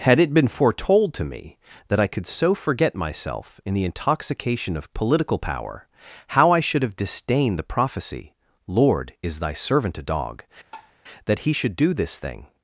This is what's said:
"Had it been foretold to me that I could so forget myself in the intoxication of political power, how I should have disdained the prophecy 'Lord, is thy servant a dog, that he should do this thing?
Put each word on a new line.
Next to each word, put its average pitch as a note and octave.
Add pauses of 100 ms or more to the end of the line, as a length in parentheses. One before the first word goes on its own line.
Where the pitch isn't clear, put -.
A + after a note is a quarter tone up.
"Had B2+
it D#3
been D3+
foretold F3+
to -
me C2+ (300)
that G2+
I G#2
could F#2+
so F3+
forget D#3
myself D2+
in G2
the G2
intoxication B2
of D2+
political A#2
power, A#1+ (440)
how D3
I E3+
should D#3
have A#2
disdained A2+
the -
prophecy F#2+ (320)
'Lord, F#2
is D#2+
thy D#2+
servant A#2
a D2
dog, C#2 (800)
that G#2+
he D3+
should G#2
do E3
this F2
thing? A#1+ (160)